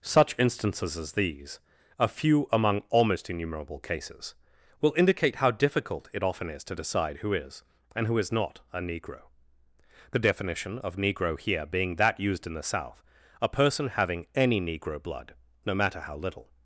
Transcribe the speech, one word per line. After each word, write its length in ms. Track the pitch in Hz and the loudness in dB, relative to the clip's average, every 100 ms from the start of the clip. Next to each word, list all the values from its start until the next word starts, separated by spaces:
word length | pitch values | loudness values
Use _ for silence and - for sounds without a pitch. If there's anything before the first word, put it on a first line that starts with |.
Such 340 | - 151 147 - | 4 4 4 4
instances 580 | 123 - 104 - 87 82 | 0 2 -2 -2 -4 -4
as 140 | 80 | -4
these, 480 | - 92 71 71 - _ _ _ - | -2 -2 -2 -16 -18 _ _ _ -2
a 80 | 113 | -2
few 400 | - 151 151 143 | 2 4 4 4
among 300 | 113 110 101 - | 2 4 0 2
almost 400 | 117 113 90 - | 4 4 2 -2
innumerable 480 | 87 82 78 73 73 | -6 -4 -6 -8 -12
cases, 560 | - 80 - - - - _ _ _ _ | -6 -6 -8 -14 -16 -16 _ _ _ _
will 120 | 151 151 | 0 4
indicate 380 | 185 185 147 | 4 4 0
how 160 | - 131 | 4 2
difficult 580 | 113 143 156 - 80 - | 4 2 2 -4 -8 -6
it 120 | 101 | -2
often 260 | 95 - 87 | -2 0 -6
is 140 | 73 | -8
to 120 | - | -8
decide 420 | 87 80 98 78 73 | -8 -2 0 0 -4
who 160 | 104 | -2
is 300 | 95 67 - _ _ _ | -2 -4 -16 _ _ _
and 120 | 120 110 | -4 0
who 100 | 117 | 0
is 140 | 95 | 0
not 300 | 113 98 - _ | 0 -2 -6 _
a 60 | 90 | -6
Negro 420 | 87 85 - 65 - _ _ _ _ _ _ - - | -4 -6 -10 -16 -20 _ _ _ _ _ _ -20 -4
the 80 | 120 | 2
definition 580 | 107 - 98 82 - 117 | 2 2 -4 -4 -6 -6
of 180 | 98 90 | -6 0
Negro 420 | 98 98 87 80 | 0 2 -2 0
here 260 | - 87 | -2 -2
being 300 | 76 92 92 | -2 -2 -2
that 240 | 82 107 - | 2 2 4
used 260 | 101 90 | -2 -2
in 80 | - | -4
the 100 | 82 | -8
South, 380 | - 92 64 - _ _ - - | -4 -6 -6 -14 _ _ -20 -4
a 60 | 117 | -4
person 400 | - 143 - 135 | 2 2 2 -2
having 380 | - 90 87 85 | 0 0 -2 -4
any 240 | 135 127 110 | 0 2 2
Negro 420 | 87 80 85 76 | 0 -4 -6 -8
blood, 340 | 87 67 60 - _ _ | -8 -10 -12 -20 _ _
no 80 | - | -4
matter 280 | 98 101 87 | 0 0 0
how 160 | 76 73 | -10 -6
little. 340 | 92 - - _ | -6 -6 -20 _